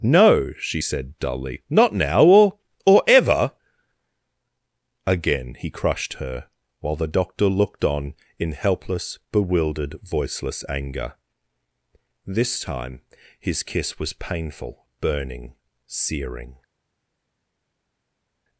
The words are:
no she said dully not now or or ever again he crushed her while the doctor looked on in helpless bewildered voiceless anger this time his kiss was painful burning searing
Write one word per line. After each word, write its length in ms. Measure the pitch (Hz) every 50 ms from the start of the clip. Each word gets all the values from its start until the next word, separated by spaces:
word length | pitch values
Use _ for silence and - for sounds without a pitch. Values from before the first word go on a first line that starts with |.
no 500 | - 113 147 175 220 214 117 76 67 67 -
she 240 | - - - - 78
said 400 | 76 - - 71 67 67 - _
dully 440 | 69 65 64 65 65 65 64 - _ _
not 240 | 147 190 240 - -
now 300 | 98 78 69 78 101 147
or 360 | 175 190 208 214 196 - _ _ _ _ _ _
or 180 | 196 190 208 -
ever 460 | - 240 269 175 107 76 71 104 143 _ _ _ _ _ _ _ _ _ _ _ _ _ _ _ _ _ _ _ _ _ _ _ _ _ _ _ _ _ _ _
again 500 | 92 95 87 80 82 71 67 62 64 65
he 140 | - - 78
crushed 420 | - - - 85 73 - - - -
her 360 | - 71 65 64 67 - _ _ _ _ _ _ _
while 140 | - 76 76
the 120 | 76 82
doctor 380 | 78 78 92 90 - _ - 104
looked 380 | 98 95 95 101 - _ _ -
on 300 | 76 73 73 71 71 - _ _ _ _
in 140 | _ 90 82
helpless 680 | 73 - - 101 92 - - - 92 87 - - - - _ _
bewildered 640 | - 104 101 90 90 85 80 78 73 76 76 71 73 76 -
voiceless 600 | - 82 76 71 67 - - - 67 - - - -
anger 440 | 71 69 69 69 65 65 58 57 - _ _ _ _ _ _ _ _ _ _ _ _ _ _ _ _ _ _ _ _ _ _
this 340 | 98 92 107 120 - - -
time 420 | - - 73 62 62 65 65 60 _ _ - _ - - _ _
his 240 | - 92 80 - -
kiss 340 | - - 87 80 - -
was 160 | - - - -
painful 720 | _ - - 92 85 80 78 - - - 60 58 _ _ _ _ _
burning 560 | - 80 73 71 71 65 62 62 60 60 - _ _ _ _ _ _
searing 720 | _ - - - - 82 73 69 64 62 60 58 60 64 64 _ _ _ _ _ _ _ _ _ _ _ _ _ _ _ _ _ _ _ _ _ _ _ _ _ _ _ _ _ _ _ _ _ _ _ _ _ _ _